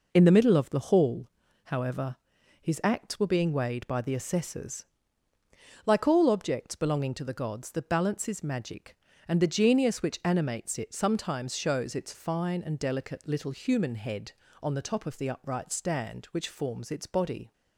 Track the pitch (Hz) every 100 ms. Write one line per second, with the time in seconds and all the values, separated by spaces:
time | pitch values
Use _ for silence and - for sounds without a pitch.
0 | _ 180 175 196 240 165 127 143 - 196
1 | 135 117 120 _ _ _ - 131 127 127
2 | 135 127 _ _ _ _ - 156 196 233
3 | _ - 202 180 170 143 120 120 - 127
4 | 120 127 - 175 - - 123 - _ _
5 | _ _ _ _ _ _ - - - 214
6 | - 330 311 208 - 127 - - 151 147
7 | 135 127 131 127 120 107 - 165 - 170
8 | 190 208 - 202 147 127 - - - _
9 | _ _ - 170 170 202 214 254 254 -
10 | 165 - 175 180 143 117 - - 110 -
11 | 202 220 - 131 123 - 151 135 120 139
12 | - - - 165 175 180 - 151 135 131
13 | - - - 147 139 139 - 247 151 113
14 | 110 104 - _ _ _ 151 139 - 220
15 | 160 - 135 127 - 127 - - 180 151
16 | 110 120 - 170 - - 135 117 117 151
17 | - 185 175 113 117 _ _